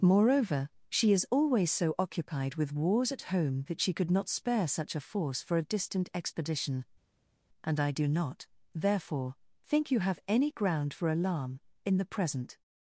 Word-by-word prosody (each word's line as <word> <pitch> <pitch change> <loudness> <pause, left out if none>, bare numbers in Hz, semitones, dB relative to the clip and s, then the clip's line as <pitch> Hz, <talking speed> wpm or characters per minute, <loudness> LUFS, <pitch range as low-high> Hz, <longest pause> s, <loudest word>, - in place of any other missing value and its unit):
Moreover, 195 - +5 0.2
she 220 -2 +4
is 195 -2 +4
always 250 - +3
so 160 -3 +2
occupied 155 -6 -2
with 155 -3 -1
wars 195 - +2
at 270 -8 -7
home 135 -7 +1
that 170 - -5
she 185 - +3
could 175 0 -1
not 190 +2 +2
spare 230 -9 +1
such 155 +2 -2
a 155 - -2
force 145 -6 -3
for 170 - 0
a 165 - +2
distant 185 +1 -2
expedition; 150 -6 -3 0.8
and 155 -1 0
I 145 0 +2
do 150 +2 0
not, 150 -1 -1 0.3
therefore, 155 -8 -1 0.3
think 300 0 +1
you 250 -4 +3
have 190 -2 -1
any 260 +8 +3
ground 160 - 0
for 165 -1 -1
alarm, 155 -6 -1 0.2
in 195 -1 +3
the 190 0 +1
present. 150 - -3
170 Hz, 175 wpm, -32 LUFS, 150-200 Hz, 0.8 s, Moreover